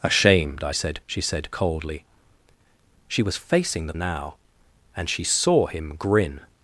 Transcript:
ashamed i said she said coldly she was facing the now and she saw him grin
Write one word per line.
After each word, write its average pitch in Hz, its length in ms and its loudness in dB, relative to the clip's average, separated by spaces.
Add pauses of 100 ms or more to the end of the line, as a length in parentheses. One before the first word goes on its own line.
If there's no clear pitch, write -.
ashamed 78 600 4
i 73 100 -2
said - 320 -4
she - 160 -6
said - 280 -4
coldly 78 540 -4 (1040)
she - 140 0
was 98 160 0
facing 165 480 0
the 78 80 -6
now 80 420 -6 (600)
and 90 140 -4
she - 140 -4
saw 143 440 2
him 78 300 -8
grin 95 440 2 (220)